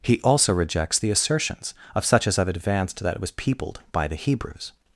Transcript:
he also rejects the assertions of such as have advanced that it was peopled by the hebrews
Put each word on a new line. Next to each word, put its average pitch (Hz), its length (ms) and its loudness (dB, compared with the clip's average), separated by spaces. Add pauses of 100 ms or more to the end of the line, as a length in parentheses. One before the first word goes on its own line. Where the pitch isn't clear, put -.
he - 220 2
also 127 300 4
rejects 85 440 0
the 107 140 0
assertions - 640 -2 (180)
of 104 120 -2
such - 200 4
as 101 120 2
have 92 100 2
advanced 92 540 -2
that 87 140 -2
it - 60 -10
was 92 100 -6
peopled - 500 -6 (100)
by 78 160 0
the 78 80 -4
hebrews - 580 -4 (220)